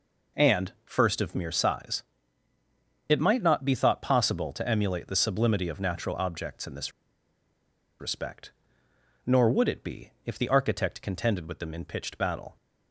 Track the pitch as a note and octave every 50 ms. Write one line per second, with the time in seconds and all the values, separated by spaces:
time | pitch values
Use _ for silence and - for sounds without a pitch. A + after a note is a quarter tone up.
0 | _ _ _ _ _ _ _ - D3 C3 G#2 F2+ F#2+ - - _ _ _ - -
1 | A#2+ G#2 - - G#2 F2 - G2 F2 E2 - - - G2+ D2 - - - - -
2 | _ _ _ _ _ _ _ _ _ _ _ _ _ _ _ _ _ _ _ _
3 | _ - D3+ C3 D3 F#3 A#3 B3 F3+ E3+ D3+ - C3 C3+ C3 - - A#2+ G#2+ -
4 | - - C3+ B2 A2 - G2+ E2 E2 C#2+ D#2 - - A#2 A2+ G#2+ G#2 G2 F#2 F2
5 | - - G2 - - G#2+ F#2+ G#2 A#2 A#2 G#2+ F#2 F#2 E2+ D#2 F#2 F#2+ F#2 F2 E2+
6 | - F#2+ F2 - F#2 F#2 E2+ - E2+ D2 - - - D#2+ C#2 C#2 - - - _
7 | _ _ _ _ _ _ _ _ _ _ _ _ _ _ _ _ _ _ _ _
8 | C2 B1+ - _ D2+ B1+ - - - - _ _ _ _ _ _ _ _ _ _
9 | _ _ _ _ _ B2 B2+ B2+ B2 A2+ C3 G#3+ B3 D#3+ E2+ - _ - C2 G#1
10 | A#1 - _ _ _ - A2 - - - C3+ C#3 - - - - G2+ F2 - -
11 | - G#2 F#2 - - A#2 G#2+ F2+ D#2+ D#2+ E2+ - E2 D#2+ D#2 E2 E2 - - F#2+
12 | - - - _ G2 F2+ E2+ - - - - _ _ _ _ _ _ _